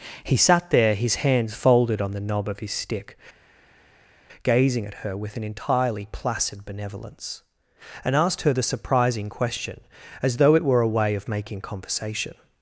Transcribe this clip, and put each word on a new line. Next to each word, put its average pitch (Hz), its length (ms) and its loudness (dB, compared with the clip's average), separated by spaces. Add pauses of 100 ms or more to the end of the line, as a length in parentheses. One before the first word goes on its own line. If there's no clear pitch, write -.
(240)
He 127 140 2
sat - 340 4
there, 113 240 6
his 110 200 -2
hands 120 380 0
folded 120 480 4
on 98 100 -2
the 101 100 -6
knob 104 280 -2
of 101 100 -6
his 104 120 -8
stick, - 480 -8 (1200)
gazing 123 420 2
at 101 220 -10
her 98 100 -4
with 107 200 -8
an 113 80 -4
entirely 107 680 -2
placid - 560 -6
benevolence 104 760 -12 (600)
and 131 120 0
asked 170 260 0
her 147 100 4
the 123 120 0
surprising 123 680 0
question - 520 -6 (400)
as 123 160 0
though 147 180 8
it - 80 4
were 127 160 4
a 117 80 4
way 107 260 2
of 98 140 -4
making 104 320 -6
conversation. - 720 -8 (280)